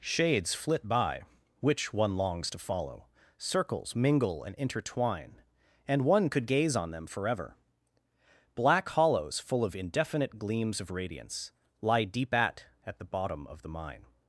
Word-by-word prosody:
Shades 165 -2 +3
flit 155 -8 -1
by, 120 +3 +1 0.4
which 145 +2 +1
one 105 -2 +1
longs 95 -3 -1
to - - -9
follow; - - -6 0.3
circles - - -2
mingle 130 +1 +3
and 100 - -10
intertwine, 120 - -3 0.4
and 140 -1 +2
one 190 -1 +6
could 135 -4 0
gaze 145 +5 +3
on 85 -1 -1
them 80 0 -10
forever; - - -4 1.0
black - - +5
hollows, 160 0 +3
full 125 -2 -1
of 100 -4 -1
indefinite 135 - -1
gleams 110 0 -2
of 100 -2 -10
radiance, 90 0 -7 0.3
lie 110 0 +4
deep 125 +6 -3
at 120 -1 +3 0.2
at - - -10
the - - -13
bottom 95 -6 -5
of 75 - -15
the - - -14
mine. 80 -2 -11
115 Hz, 150 wpm, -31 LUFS, 95-140 Hz, 1.0 s, one